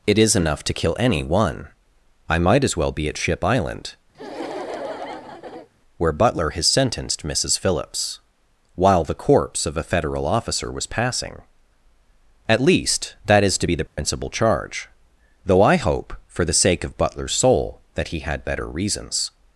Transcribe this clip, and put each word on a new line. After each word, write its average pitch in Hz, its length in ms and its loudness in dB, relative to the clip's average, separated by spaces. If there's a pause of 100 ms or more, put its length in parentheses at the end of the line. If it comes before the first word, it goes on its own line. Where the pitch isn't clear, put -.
It 104 100 4
is 110 180 6
enough 80 280 0
to - 100 -4
kill - 260 0
any 101 240 2
one; 78 440 0 (600)
I 82 120 2
might 101 240 4
as 120 120 0
well 71 160 0
be 76 160 -4
at - 120 -6
Ship - 260 -2
Island, 85 520 -4 (2000)
where 80 160 0
Butler 80 380 0
has - 180 -2
sentenced 95 560 -2
Missus 69 320 -2
Phillips - 640 -4 (560)
while 90 280 6
the 90 100 -4
corpse - 520 2
of 78 100 -4
a 82 80 -2
Federal 71 420 -2
officer 80 440 -2
was 67 160 -8
passing - 540 -6 (1080)
at 113 120 4
least, 127 540 2 (100)
that 104 180 6
is 95 160 2
to 92 80 0
be 85 120 2
the 76 80 -4
principal 69 460 -6
charge, 80 600 -2 (560)
though 92 160 6
I 147 140 6
hope, 71 380 -2 (140)
for - 160 -2
the 82 100 0
sake 90 300 2
of 71 140 -10
Butler's 69 360 -2
soul, 71 480 0 (120)
that - 160 -4
he 82 100 -6
had 69 240 -6
better 69 240 -6
reasons. - 640 -6 (240)